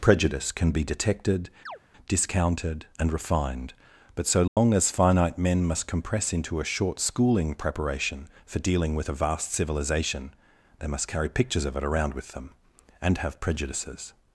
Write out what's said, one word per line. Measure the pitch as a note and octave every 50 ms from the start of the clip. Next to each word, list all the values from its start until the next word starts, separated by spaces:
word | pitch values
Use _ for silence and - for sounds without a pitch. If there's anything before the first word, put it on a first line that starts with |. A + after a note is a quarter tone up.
Prejudice | - A2+ G2+ E2+ G2 D#2+ C#2+ C2+ - -
can | - - E2+ E2
be | D#2 D#2+ D2+
detected, | - - - - A2 G2 - - G#2+ G2 F#2 F2 - _ - - - - - _ _ _ - -
discounted, | - F#2+ F2+ - - - G2 E2+ F2 F2 - - E2 D#2 D#2 - - _
and | - E2+ D#2+
refined, | D#2+ D#2 - - F2 D#2 D2 C2 B1+ B1+ B1+ B1+ - _ - - - - - - -
but | - -
so | - - F#2 F2
long | F2+ _ A2 A#2 A#2 G#2+
as | F#2+ - -
finite | - - F#2 F#2 F#2 F2+ F2 E2 -
men | - F2+ F2+ F2+ F2+ F2
must | E2+ E2 - - -
compress | - E2 - - - G#2 - -
into | - E2+ D#2+ - E2+ D#2
a | D#2
short | - - - G2 F2+ - -
schooling | - - - - B2 B2 A#2+ G2+ D#2+ D#2 D2
preparation | - - D#2 D2 - D#2 C#2+ C#2 C#2 - - C#2+ C#2 D2 - - - _
for | - - E2
dealing | - F#2 F2+ F2+ E2 D#2 D#2
with | D#2 D2+ -
a | D2
vast | C#2 D2+ D2+ D#2+ - - - -
civilization, | - F2 D2+ D2+ D2 C#2+ C#2 D#2 D#2+ D#2+ - - C2+ C2 C2+ - _ _ _ _ _ _ _ _ _
they | -
must | D2+ C#2+ C#2 - -
carry | - E2 D#2
pictures | D2+ - - B2 - - E2+ C#2+
of | C#2 C2
it | C#2 C#2
around | C#2+ D#2 D#2+ D2+ C#2+ -
with | C2+ - -
them, | - B1+ C2 C2+ - _ _ _ _ - _ - _ _
and | - F2 F2+
have | - - D2+ - _
prejudices. | - - D#2+ D2+ D2+ C2+ - - - - - - - - _ _ _ _